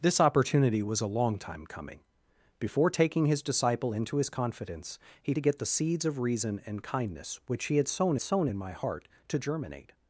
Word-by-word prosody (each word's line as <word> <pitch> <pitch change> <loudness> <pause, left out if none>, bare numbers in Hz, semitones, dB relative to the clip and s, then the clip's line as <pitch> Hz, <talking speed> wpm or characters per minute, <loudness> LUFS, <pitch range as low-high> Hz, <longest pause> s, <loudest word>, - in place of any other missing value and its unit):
This 175 +1 +4
opportunity 135 -6 +5
was 105 +1 0
a 110 - -1
long 110 +1 0
time 80 -5 -12
coming. - - -13 0.6
Before 150 +5 +2
taking 160 -2 +3
his 145 -1 +2
disciple 120 -3 +1
into 115 +6 -3
his 140 - +1
confidence, 110 -9 -6 0.2
he 140 - -1
to 155 - -2
get 145 -1 +3
the - - -5
seeds 160 +1 +1
of 150 -4 -1
reason 115 -4 -1
and 105 -2 -7
kindness 105 - -5
which 125 - -3
he 150 - 0
had 145 -2 +4
sown 185 -1 +1
sown 185 +6 +1
in 115 -7 -2
my 95 -1 -7
heart 90 - -6 0.2
to 150 - -2
germinate. 135 - -6
130 Hz, 195 wpm, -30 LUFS, 110-150 Hz, 0.6 s, opportunity